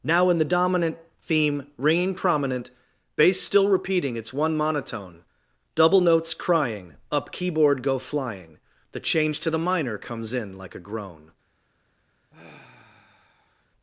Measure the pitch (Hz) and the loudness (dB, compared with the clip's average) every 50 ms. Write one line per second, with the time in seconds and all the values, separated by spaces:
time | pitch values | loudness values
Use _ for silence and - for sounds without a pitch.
0 | - 131 165 175 185 185 175 165 156 135 180 175 180 185 185 175 170 160 165 - | 0 2 2 4 4 4 4 2 2 2 2 0 2 2 2 0 0 -2 -4 -6
1 | - _ _ _ _ - 156 156 151 147 143 143 131 - _ - 135 151 165 175 | -16 _ _ _ _ 0 0 2 2 0 0 -2 -6 -10 _ 0 0 2 2 2
2 | 180 190 185 - - 185 160 147 143 131 127 127 120 - _ _ _ _ _ _ | 0 -2 -4 -2 0 0 2 2 0 -2 -2 -4 -6 -10 _ _ _ _ _ _
3 | _ _ _ - 151 180 190 - - - - 196 196 202 196 185 190 190 190 180 | _ _ _ 4 4 4 4 2 0 0 0 0 2 2 2 0 0 0 -2 0
4 | 147 135 117 117 113 - - 139 151 160 160 151 151 156 156 147 - - 123 107 | 0 -2 -4 -4 -6 -6 -2 -2 -2 0 0 0 -2 -2 -2 -4 -4 -4 -8 -6
5 | 98 90 85 85 _ _ _ _ _ _ _ _ _ _ _ 160 160 165 180 190 | -10 -12 -16 -20 _ _ _ _ _ _ _ _ _ _ _ 4 4 6 6 6
6 | 180 170 165 165 160 - - - - - 170 160 143 123 110 101 92 87 - - | 6 6 4 4 2 0 -4 -2 0 0 2 2 2 -2 -4 -8 -10 -14 -18 -20
7 | - _ - 147 - - - - 180 180 156 156 156 143 143 131 127 139 135 127 | -8 _ -4 -4 -4 -4 -8 -4 -4 -2 2 4 4 4 4 2 0 -2 -2 -2
8 | - - - 147 135 120 104 95 85 80 78 - _ _ _ _ _ _ - 123 | -4 -4 -4 -4 -4 -4 -6 -10 -12 -18 -20 -20 _ _ _ _ _ _ -12 -4
9 | - - - 160 156 156 147 - - 165 156 160 165 180 185 175 147 120 110 101 | -2 0 2 2 2 0 0 0 0 0 0 0 0 0 0 0 -2 -2 -4 -6
10 | - - 120 113 113 110 120 123 110 98 92 95 95 90 - 98 85 98 107 110 | -8 -8 -6 -6 -4 -4 -4 -4 -4 -6 -10 -12 -12 -12 -12 -14 -10 -8 -8 -6
11 | 104 95 85 78 78 78 _ _ _ _ _ _ _ _ _ _ _ _ _ _ | -6 -8 -12 -18 -20 -20 _ _ _ _ _ _ _ _ _ _ _ _ _ _
12 | _ _ _ _ _ _ 151 156 165 160 147 135 131 123 123 120 110 101 101 104 | _ _ _ _ _ _ _ -20 -20 -20 -20 -20 -20 -20 -20 -20 -20 -20 -20 -20
13 | 104 _ _ _ _ _ _ _ _ _ _ _ _ _ _ _ | _ _ _ _ _ _ _ _ _ _ _ _ _ _ _ _